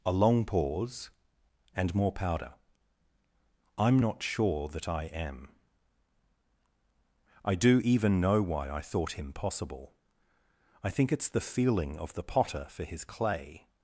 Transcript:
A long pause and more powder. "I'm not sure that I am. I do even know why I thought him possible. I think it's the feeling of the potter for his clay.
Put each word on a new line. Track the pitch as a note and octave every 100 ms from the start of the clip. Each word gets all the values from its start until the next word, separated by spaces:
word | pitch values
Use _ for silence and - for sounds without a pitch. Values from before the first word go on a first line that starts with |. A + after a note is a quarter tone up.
A | F#2
long | F#2 G#2+ A#2+
pause | G#2+ F#2+ C#2+ D#2 A#2+ - - _ _ _ _ _ _
and | - F2+
more | F#2+ G2+
powder. | - F#2 E2 - - _ _ _ _ _ _ _ _ _ _ _ -
"I'm | A2 C3
not | A2+ -
sure | - - G#2 D2+ D2
that | D#2 -
I | D#2+
am. | D#2+ D#2+ D#2 C2 C#2 _ _ _ _ _ _ _ _ _ _ _ _ _ _ _ _ _ _ _
I | - F#2
do | A#2+ B2+
even | A#2+ B2 G#2 F#2+
know | F#2 G#2+
why | F#2 D2+ C#2
I | D2
thought | - G2 D#2
him | - C#2+
possible. | - G2+ - D#2+ C2+ C#2 _ _ _ _ _ _ _ _ _
I | G2+
think | - C3+
it's | D#3 -
the | A#2
feeling | - - B2 G#2 D2 D#2
of | E2+
the | -
potter | - C3 - D2 C#2+
for | -
his | E2+ E2+
clay. | - - A2 E2+ C#2 D#2 _ _